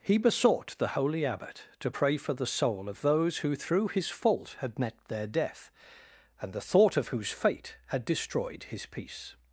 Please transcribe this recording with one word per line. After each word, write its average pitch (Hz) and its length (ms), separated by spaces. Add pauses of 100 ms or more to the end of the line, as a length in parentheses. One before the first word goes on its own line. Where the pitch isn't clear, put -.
He 208 140
besought 220 600
the 117 100
holy 151 360
abbot - 420 (120)
to 123 120
pray 143 280
for - 160
the 127 140
soul 101 420
of 101 120
those 156 380
who 147 180
through 196 320
his - 200
fault - 520
had 123 180
met 120 180 (100)
their 107 200
death, 127 440 (720)
and 95 120
the 101 80
thought 139 360
of 127 120
whose 107 240
fate - 440 (100)
had 127 180
destroyed - 600
his - 220
peace. - 480 (180)